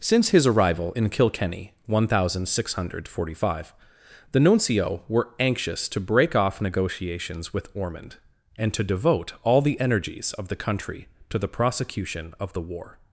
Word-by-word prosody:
Since 225 0 +5
his 180 -10 +7
arrival 90 -6 +3
in 110 +1 0
Kilkenny 100 -3 0
(one 110 0 +2
thousand 95 -4 +1
six 115 +5 0
hundred 90 -2 -7
forty 80 -2 -6
five) - - -2 0.6
the 135 - +3
nuncio 120 - +4
were 120 +1 0
anxious 130 -2 0
to - - -3
break 110 - +3
off 95 0 +1
negotiations 90 -3 -4
with - - -5
Ormond, 90 -5 -8 0.4
and 110 -1 -1
to 110 - -1
devote 100 - +1
all 120 +4 +6
the 145 -1 +1
energies 115 -8 -1
of 105 -3 -9
the - - -5
country 105 -3 -6 0.2
to - - -1
the - - -3
prosecution 110 -9 -3
of 100 -2 -7
the 90 - -5
war. 85 +1 -11
100 Hz, 165 wpm, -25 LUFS, 90-120 Hz, 0.6 s, his